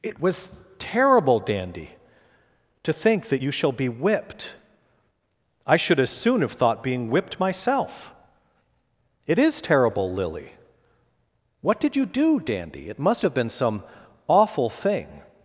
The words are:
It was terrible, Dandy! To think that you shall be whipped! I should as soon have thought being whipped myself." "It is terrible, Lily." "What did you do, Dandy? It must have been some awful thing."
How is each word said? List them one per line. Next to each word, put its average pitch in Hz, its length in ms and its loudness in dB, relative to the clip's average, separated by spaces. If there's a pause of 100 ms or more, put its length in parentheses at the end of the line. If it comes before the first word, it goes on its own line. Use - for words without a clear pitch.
It - 160 -8
was 147 300 -2 (300)
terrible, 220 600 4
Dandy! 90 520 -6 (920)
To 160 100 -2
think 214 360 0
that 131 140 0
you 135 100 -2
shall 139 220 0
be 127 160 -2
whipped! 151 680 -4 (1120)
I 151 100 6
should 160 240 2
as 123 100 2
soon 240 300 0
have 127 120 -2
thought 113 300 0
being 123 280 -4
whipped 185 300 -2
myself." 190 760 -4 (1120)
"It 165 120 2
is 302 220 2
terrible, 113 500 2
Lily." 82 440 -6 (1040)
"What - 200 0
did 294 160 0
you 269 100 2
do, 294 340 2
Dandy? 82 480 -6
It - 100 -12
must - 260 0
have 147 120 0
been 117 160 0
some 107 340 -2 (440)
awful 175 420 2
thing." - 520 -4 (220)